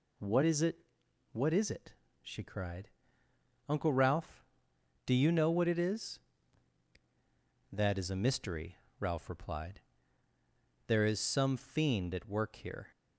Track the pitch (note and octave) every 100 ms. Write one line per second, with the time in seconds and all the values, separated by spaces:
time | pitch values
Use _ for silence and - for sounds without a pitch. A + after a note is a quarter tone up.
0 | _ _ G2+ A#2 D#3+ D3+ E3 - _ _
1 | _ _ _ A2+ D3 E3+ G#3+ - - -
2 | _ _ - - - G2+ F2+ F2 G2 _
3 | _ _ _ _ _ _ - D3 D#3+ C3
4 | C3 D#3 - - _ _ _ _ _ _
5 | - B2+ D3 E3+ D#3 E3+ F3 E3+ F3 A3
6 | - - _ _ _ _ _ _ _ _
7 | _ _ _ _ _ _ _ G2+ G#2 G2
8 | F2 F#2+ A#2 - - D#2+ E2 - _ _
9 | F#2+ E2+ - F2 - D#2 E2 G2+ _ _
10 | _ _ _ _ _ _ _ _ - A2
11 | G#2+ G#2+ - - C3+ C3 - - D#3 A2
12 | F2 F2+ - G#2 G#2+ - - - - _
13 | _